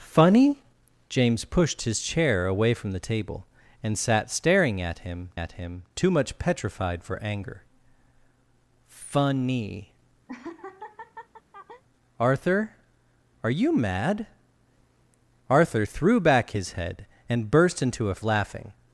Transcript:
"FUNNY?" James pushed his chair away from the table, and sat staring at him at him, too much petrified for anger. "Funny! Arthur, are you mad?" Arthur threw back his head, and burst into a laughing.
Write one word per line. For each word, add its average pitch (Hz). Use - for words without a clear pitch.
"FUNNY?" 226
James 120
pushed -
his 113
chair 113
away 107
from 110
the 95
table, 95
and 107
sat 107
staring 156
at 85
him 87
at 85
him, 87
too 180
much 143
petrified 92
for -
anger. 101
"Funny! 127
Arthur, 180
are 113
you 247
mad?" 131
Arthur 131
threw 202
back 139
his 95
head, 90
and 117
burst 170
into 117
a 92
laughing. 107